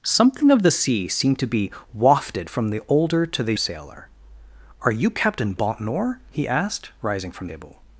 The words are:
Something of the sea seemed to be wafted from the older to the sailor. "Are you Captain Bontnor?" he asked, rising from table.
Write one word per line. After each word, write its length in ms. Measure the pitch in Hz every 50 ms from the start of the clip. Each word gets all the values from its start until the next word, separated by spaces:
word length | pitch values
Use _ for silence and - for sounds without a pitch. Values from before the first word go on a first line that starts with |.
| -
Something 460 | - - - 226 262 262 - 294 277
of 140 | 277 233 190
the 80 | 170
sea 360 | 139 - - - 123 104 90
seemed 300 | 82 - - - 135 135 -
to 80 | 135
be 240 | 113 120 110 101 92 - - - - -
wafted 560 | 107 113 131 139 139 - - - 95 85
from 220 | - - 131 113 107
the 120 | 104 110 -
older 400 | - 143 147 165 160 165 165 170
to 160 | 165 - - 120
the 120 | 110 110
sailor. 500 | 104 - - 85 78 73 69 - - - - - - - - - - - - - - - - - - -
"Are 100 | 123 110
you 180 | 110 151 226
Captain 420 | 214 - - 214 - - 117 104 92
Bontnor?" 680 | - 107 104 113 - 107 110 120 180 226 254 247 247 - -
he 180 | - 151 143
asked, 440 | 117 123 147 185 214 - - - - - -
rising 320 | - 107 101 98 92 90 85
from 160 | - 95
table. 380 | 85 82 76 - - - - - - -